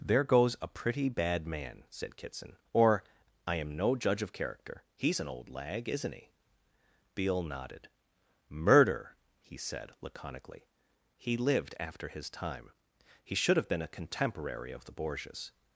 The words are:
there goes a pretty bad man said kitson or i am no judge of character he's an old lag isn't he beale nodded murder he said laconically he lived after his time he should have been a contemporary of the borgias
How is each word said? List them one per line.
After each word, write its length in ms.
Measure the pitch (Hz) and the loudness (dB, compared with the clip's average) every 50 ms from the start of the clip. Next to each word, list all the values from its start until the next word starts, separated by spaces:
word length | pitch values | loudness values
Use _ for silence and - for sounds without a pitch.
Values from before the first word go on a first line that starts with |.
| - | 2
there 200 | 95 107 131 143 | 4 4 4 6
goes 320 | - 131 123 120 123 - - | 6 8 8 8 6 2 -4
a 80 | - | -10
pretty 420 | - _ - - 120 120 143 139 135 | -10 _ -4 -4 -2 -2 0 -2 0
bad 360 | 120 - 85 87 87 87 78 | 0 0 0 2 0 0 -2
man 380 | 80 80 76 69 62 53 50 - _ | -4 -4 -4 -6 -8 -10 -14 -20 _
said 260 | - - - - - | -10 -10 -10 -10 -8
kitson 380 | - - - - - - - - _ _ _ - | -12 -12 -12 -10 -12 -14 -14 -18 _ _ _ 6
or 300 | 117 113 113 107 98 - - _ _ _ _ _ _ _ | 6 8 8 6 4 0 -10 _ _ _ _ _ _ _
i 120 | - 87 | -2 -2
am 200 | 85 76 76 73 | 0 -2 -4 -2
no 180 | 78 95 117 135 | 2 2 2 2
judge 280 | 127 - 101 104 104 110 | 2 2 2 2 2 -2
of 100 | - - | -6 -4
character 500 | - 73 62 52 - _ - - - _ _ _ | -4 -4 -4 -4 -8 _ -14 -14 -14 _ _ _
he's 220 | _ - 151 180 - | _ -2 0 0 0
an 80 | 87 | -4
old 200 | 71 65 64 58 | -4 -6 -8 -10
lag 400 | - 64 67 69 73 90 117 123 | -10 -10 -8 -6 -4 -6 -4 -2
isn't 240 | - - 139 - 92 | -4 -4 -2 -4 -6
he 200 | 64 - - _ _ _ _ _ _ _ _ _ _ _ _ _ _ _ _ _ _ | -6 -8 -16 _ _ _ _ _ _ _ _ _ _ _ _ _ _ _ _ _ _
beale 300 | 101 95 95 92 92 85 | -2 0 2 2 0 0
nodded 440 | 78 69 67 65 64 - - - - _ _ _ _ _ _ _ _ _ _ _ _ | -2 -6 -6 -8 -10 -12 -16 -18 -20 _ _ _ _ _ _ _ _ _ _ _ _
murder 680 | 76 78 80 98 127 147 135 101 73 55 55 - - _ _ _ _ _ | -8 0 6 8 8 10 8 6 2 -2 -6 -14 -18 _ _ _ _ _
he 180 | _ - 69 | _ -16 -14
said 340 | - - - - 64 53 - - _ | -10 -8 -8 -8 -8 -8 -12 -14 _
laconically 640 | - 73 _ - - 73 64 64 - - - - _ _ _ _ _ _ _ _ _ _ _ | -12 -12 _ -10 -10 -10 -10 -10 -12 -14 -18 -18 _ _ _ _ _ _ _ _ _ _ _
he 220 | _ - 123 120 | _ -2 -2 0
lived 380 | 117 120 139 139 104 71 - - - | 2 2 2 2 2 0 -2 -8 -8
after 280 | 85 82 - - - | -8 -8 -8 -8 -10
his 240 | 71 - 78 73 - | -8 -8 -8 -10 -10
time 400 | - - 87 82 71 62 55 50 _ _ _ _ _ _ _ - - _ _ | -10 -6 -6 -6 -6 -6 -10 -18 _ _ _ _ _ _ _ -20 -20 _ _
he 120 | - 98 | -4 -2
should 220 | - - - 180 | 0 4 4 4
have 100 | 170 - - | 2 4 2
been 140 | 92 82 82 | 0 0 0
a 40 | |
contemporary 840 | - - - 85 - - - 139 123 - 80 76 69 60 58 60 64 | -6 -6 -10 -10 -8 -2 -2 -2 -2 -2 -4 -6 -6 -6 -6 -6 -8
of 140 | 64 60 - | -10 -10 -12
the 60 | - | -12
borgias 600 | 69 - 80 78 73 69 - - - - - - _ _ _ _ _ | -8 -4 -4 -4 -4 -6 -8 -10 -12 -12 -14 -14 _ _ _ _ _